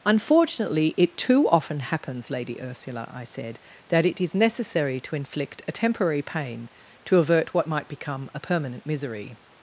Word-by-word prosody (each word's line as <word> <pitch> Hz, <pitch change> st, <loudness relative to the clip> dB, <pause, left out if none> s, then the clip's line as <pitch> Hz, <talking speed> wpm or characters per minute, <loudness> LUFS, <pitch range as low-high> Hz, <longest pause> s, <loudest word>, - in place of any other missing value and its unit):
"Unfortunately 220 Hz, -, +4 dB
it 175 Hz, -1 st, +3 dB
too 260 Hz, +3 st, +5 dB
often 155 Hz, -2 st, +2 dB
happens, 135 Hz, -4 st, -5 dB
Lady 120 Hz, -1 st, -6 dB
Ursula," 125 Hz, -2 st, -9 dB
I 125 Hz, -, -10 dB
said, 115 Hz, -1 st, -11 dB, 0.3 s
"that 165 Hz, -1 st, +4 dB
it 180 Hz, +2 st, +1 dB
is 180 Hz, -3 st, -1 dB
necessary 190 Hz, -, +1 dB
to 155 Hz, -, -7 dB
inflict 140 Hz, -1 st, -6 dB
a -, -, -2 dB
temporary 185 Hz, -8 st, +1 dB
pain 120 Hz, -7 st, -7 dB, 0.4 s
to 190 Hz, -3 st, +5 dB
avert 165 Hz, -1 st, +4 dB
what 170 Hz, -2 st, +1 dB
might 150 Hz, -2 st, -3 dB
become 140 Hz, -2 st, -8 dB
a 150 Hz, -, -8 dB
permanent 150 Hz, -8 st, -3 dB
misery." 140 Hz, -9 st, -6 dB
155 Hz, 160 wpm, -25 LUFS, 130-180 Hz, 0.4 s, too